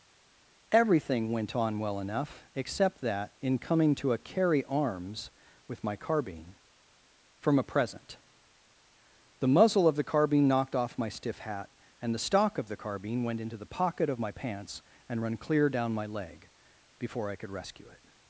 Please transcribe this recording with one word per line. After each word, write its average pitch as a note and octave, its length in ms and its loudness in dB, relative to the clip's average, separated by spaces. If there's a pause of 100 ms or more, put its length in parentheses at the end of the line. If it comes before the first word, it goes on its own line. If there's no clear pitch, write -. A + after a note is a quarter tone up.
(720)
Everything D3 600 4
went A2+ 240 -2
on A2+ 240 0
well G#2 200 -2
enough, G#2+ 440 -6 (120)
except - 460 0
that G#2 400 -2
in C3 160 2
coming D#3+ 380 4
to C3 180 0
a A2+ 60 0
"carry E3+ 460 0
arms," A2 680 -4 (360)
with - 160 -8
my G#2 140 -2
carbine, F#2+ 600 -6 (840)
from C#3+ 200 2
a B2 40 2
present, - 560 -4 (1200)
the C3 100 2
muzzle F3+ 400 6
of D3 60 2
the D3 80 0
carbine D3 440 4
knocked C3+ 280 2
off A#2+ 240 -2
my A2+ 100 -2
stiff - 300 -8
hat, G2+ 320 -10 (320)
and A#2 100 -2
the A2+ 120 -4
stock G3+ 340 2
of A2+ 80 -4
the G#2 100 -6
carbine G#2+ 460 -4
went A#2 180 -2
into A2 160 -6
the G2 80 -12
pocket E3+ 460 -2
of B2 80 -4
my A2 120 -4
pants G2+ 520 -8 (260)
and A2+ 160 -4
run A2 160 -4
clear D3 320 2
down A#2 240 -2
my G#2+ 140 -4
leg, G2 420 -10 (480)
before A2+ 320 -6
I G2 60 -6
could G2 160 -12
rescue - 360 -12
it. - 120 -20 (300)